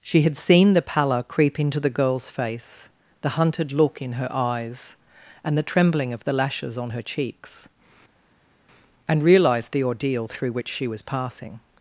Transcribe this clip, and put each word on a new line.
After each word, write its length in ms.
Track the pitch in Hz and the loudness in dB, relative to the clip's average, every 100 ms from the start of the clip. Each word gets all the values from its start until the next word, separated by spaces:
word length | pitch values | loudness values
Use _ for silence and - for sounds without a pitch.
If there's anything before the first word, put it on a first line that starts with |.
She 200 | - 165 | 2 4
had 120 | 156 | 4
seen 380 | 143 - 175 202 | 0 6 8 8
the 80 | 185 | 4
pallor 400 | - 151 143 123 | 2 0 2 0
creep 380 | - - 147 143 | -2 2 2 2
into 200 | 147 143 | -2 0
the 120 | 139 | -2
girl's 360 | 123 131 131 - | 0 0 0 -6
face, 640 | - 117 117 - - - _ _ _ | -6 -6 -6 -12 -18 -20 _ _ _
the 160 | 147 160 | -4 2
hunted 340 | 165 151 147 | 0 0 -4
look 300 | 139 151 - | 2 2 2
in 120 | 127 | -8
her 140 | 120 127 | -6 -4
eyes, 680 | 131 123 120 117 127 - - _ - - - | -2 -2 -2 -6 -10 -16 -18 _ -20 -20 -10
and 140 | 156 147 | -2 -2
the 120 | 151 | 0
trembling 420 | 180 175 160 127 | 2 4 2 -4
of 120 | 117 | -6
the 100 | - | -4
lashes 440 | 135 135 - 131 117 | -2 -2 -4 -8 -8
on 140 | 120 | -6
her 120 | 117 | -8
cheeks, 680 | 113 - 123 - - - - _ _ _ _ _ _ _ _ _ _ _ _ _ - | -6 -6 -6 -8 -20 -20 -20 _ _ _ _ _ _ _ _ _ _ _ _ _ -2
and 160 | 156 | 2
realized 480 | 156 185 160 120 - | 6 6 6 2 -2
the 120 | 143 | -2
ordeal 440 | 127 113 139 123 113 | -2 -2 -2 -2 -4
through 240 | - 131 | -6 -4
which 160 | 120 - | -4 -8
she 180 | - 127 | -6 -6
was 160 | 110 | -6
passing. 580 | - 135 127 - - 113 _ _ | -6 -6 -6 -10 -16 -18 _ _